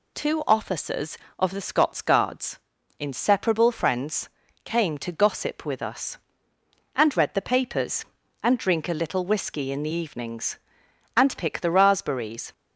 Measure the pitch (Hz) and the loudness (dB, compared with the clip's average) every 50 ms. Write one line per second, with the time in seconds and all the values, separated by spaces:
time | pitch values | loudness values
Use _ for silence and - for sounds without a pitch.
0 | _ _ _ - - 294 311 320 - - 220 220 - - 185 - - - - - | _ _ _ -4 -2 0 0 0 4 4 2 2 2 -4 -6 -6 -4 -4 -4 -4
1 | 156 165 - - - - _ - - 175 180 202 - - - - 147 - - - | -4 -6 -8 -16 -18 -20 _ -2 -2 -2 0 -6 -8 -2 2 2 2 2 0 -6
2 | - - 143 123 107 98 - - - - - - _ _ _ _ _ _ _ _ | 2 4 4 4 4 0 -4 -10 -10 -12 -12 -14 _ _ _ _ _ _ _ _
3 | 151 143 131 - - - 202 190 - 226 220 214 233 240 226 - - 147 123 120 | -8 -8 -6 -2 4 4 4 4 4 0 4 4 4 2 4 2 0 0 0 0
4 | 131 156 - - - - _ _ _ _ _ _ _ - - 233 214 170 151 143 | -4 -4 -6 -8 -8 -10 _ _ _ _ _ _ _ -2 0 0 0 0 -2 -4
5 | - 185 160 - 202 208 - - - 147 - - - 156 135 - 120 110 110 - | -6 -8 0 2 2 2 2 -2 -6 -6 -6 -6 -6 -6 -4 -4 -4 -8 -6 -8
6 | - - - - _ _ _ _ _ _ _ _ _ _ _ _ _ _ _ - | -12 -12 -12 -14 _ _ _ _ _ _ _ _ _ _ _ _ _ _ _ 2
7 | 302 302 - 180 151 - _ 202 - - 247 262 254 - - 143 127 - - - | 2 4 4 2 2 2 _ -4 -2 2 0 0 0 0 -2 -4 -2 -2 -4 -8
8 | - _ _ _ _ _ _ _ - 240 262 233 - 190 175 160 151 - 165 151 | -8 _ _ _ _ _ _ _ 0 2 2 2 2 0 0 0 0 -2 -2 -2
9 | 160 - - 185 180 175 208 202 - - - 151 135 135 135 143 151 156 165 170 | -2 -2 -2 -4 0 0 -2 -2 -2 -6 -6 -4 -4 -2 -2 -2 -2 -2 -2 -4
10 | 165 147 - 123 120 113 117 113 - - - _ _ _ _ _ _ _ _ _ | -4 -6 -8 -8 -8 -8 -8 -6 -8 -8 -8 _ _ _ _ _ _ _ _ _
11 | _ _ _ 226 262 269 - - - 160 - - - 170 165 185 196 196 202 185 | _ _ _ 2 2 2 0 -2 -6 -4 -4 -2 -2 2 4 6 6 6 4 2
12 | - 156 135 127 113 107 113 117 - - _ _ _ _ _ | 0 -4 -2 -2 -4 -6 -8 -10 -14 -14 _ _ _ _ _